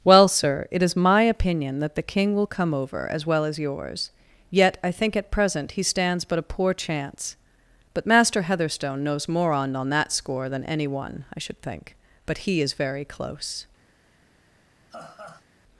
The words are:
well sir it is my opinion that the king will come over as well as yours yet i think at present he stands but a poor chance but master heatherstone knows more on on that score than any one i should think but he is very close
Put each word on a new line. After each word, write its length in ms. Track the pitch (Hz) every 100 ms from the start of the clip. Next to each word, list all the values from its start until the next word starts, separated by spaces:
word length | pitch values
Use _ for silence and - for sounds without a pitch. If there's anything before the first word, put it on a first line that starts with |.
well 240 | 180 190 190
sir 380 | - 147 139 -
it 100 | 180
is 140 | 175
my 260 | 175 185 202
opinion 580 | 226 220 185 165 135 135
that 140 | 151
the 60 | -
king 340 | - 202 196
will 120 | 202 208
come 260 | - 175
over 340 | 143 131 78 -
as 180 | 160 156
well 180 | 156
as 140 | 151 151
yours 500 | 147 139 69 - - _ _ _ _
yet 300 | 185 185 -
i 100 | 180
think 240 | 175 220
at 140 | 208 190
present 440 | - 202 - -
he 100 | -
stands 420 | 185 - 180 180
but 140 | - 170
a 140 | -
poor 200 | - 185
chance 600 | 185 - 151 139 - - - _ _ _ _ _
but 140 | - 202
master 340 | 233 233 214
heatherstone 600 | 170 185 156 - 143 135
knows 260 | 147 147 -
more 240 | 165 175
on 220 | 143 135
on 160 | 131 131
that 200 | 151 -
score 380 | - - 131 131
than 160 | 135
any 220 | - 156 143
one 380 | 139 - - 139 -
i 20 |
should 220 | - -
think 340 | - 87 - - _ _
but 240 | - 156 -
he 120 | 175
is 120 | 139
very 320 | - 139 139
close 600 | 143 - 127 147 - - - _ _ _ _ _ _ _ _ _ _ _ _ - - - - - _ _ _